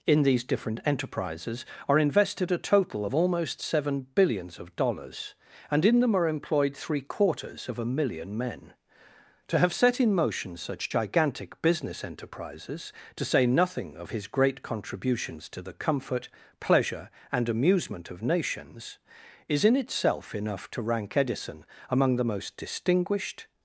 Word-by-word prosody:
In 150 -2 +6
these 130 -3 +4
different 110 -2 -3
enterprises 115 - -3 0.2
are 140 +2 +6
invested 185 +4 +3
a 180 - +3
total 180 - +2
of 100 - -3
almost 170 +1 +1
seven 145 -3 0
billions 120 - +1
of 85 +1 -14
dollars, - - -3 0.4
and 150 +4 +3
in 240 +3 +7
them 240 -4 +4
are 170 -3 +3
employed 145 -2 0
three 150 -3 -2
quarters 170 0 -1
of 120 - -5
a 115 - -2
million 115 - -2
men. 125 -1 -6 0.7
To - - +3
have 180 -1 +4
set 245 +1 +4
in 230 -5 +4
motion 115 - 0
such - - -5
gigantic 130 - 0
business 165 0 0
enterprises, - - -9 0.2
to - - -4
say 130 - +4
nothing 130 - +1
of 85 0 -11
his 105 -4 -5
great 135 +1 +1
contributions 115 - -4
to 90 - -9
the 95 +1 -10
comfort, 135 - -2 0.3
pleasure, - - +2 0.2
and 120 -1 +1
amusement 120 - +1
of 90 - -11
nations, - - -2 0.5
is 145 +3 +1
in 225 +4 +7
itself 265 - -1
enough 105 -1 -5
to 120 - -4
rank 115 -1 -2
Edison 130 -6 -1 0.2
among 130 -1 +3
the 125 - +1
most 105 -4 -4
distinguished 195 - -1
135 Hz, 150 wpm, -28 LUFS, 115-175 Hz, 0.7 s, in